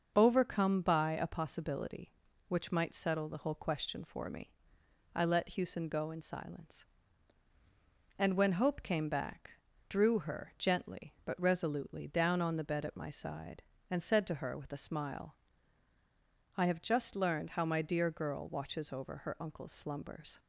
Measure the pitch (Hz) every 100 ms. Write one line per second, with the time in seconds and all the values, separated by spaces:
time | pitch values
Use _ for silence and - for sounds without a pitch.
0 | _ - 226 240 247 - 190 196 175 160
1 | 156 160 - - 156 - 156 139 - -
2 | - _ _ _ _ 175 - 170 165 -
3 | 170 160 156 156 160 156 - 147 - -
4 | - - - 71 - _ _ - _ _
5 | _ - 170 170 - - 180 170 165 151
6 | 156 160 - 135 - 170 160 - - _
7 | _ _ _ _ _ _ _ _ _ _
8 | _ - 196 185 196 175 269 285 - 165
9 | 156 143 143 - - - _ _ _ 196
10 | 220 226 151 - - _ - 180 - -
11 | - _ - - 180 180 160 147 - 160
12 | 143 170 165 180 170 160 151 147 147 -
13 | 151 - 160 156 156 - _ _ _ 180
14 | - 214 180 156 131 135 135 143 - 156
15 | 147 - 156 _ _ _ _ _ _ _
16 | _ _ _ _ _ - 180 165 - 233
17 | - 196 185 156 160 - 160 160 156 170
18 | 170 165 151 139 - 165 139 - 151 131
19 | 135 143 - - 160 - - - 151 143
20 | - - - -